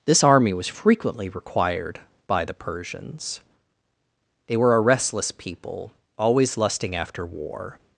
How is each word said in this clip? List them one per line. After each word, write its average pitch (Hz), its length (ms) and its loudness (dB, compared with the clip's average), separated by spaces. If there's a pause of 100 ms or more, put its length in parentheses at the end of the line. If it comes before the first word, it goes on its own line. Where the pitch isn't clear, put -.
This - 180 4
army 135 280 6
was 90 160 -4
frequently 131 600 0
required 87 680 -4 (260)
by 90 180 0
the - 100 -8
Persians. - 880 -12 (1040)
They 120 80 -2
were 117 200 4
a 113 60 4
restless 117 520 0
people, - 600 -12 (240)
always 123 400 2
lusting 101 380 -2
after 85 300 -6
war. 85 540 -12 (200)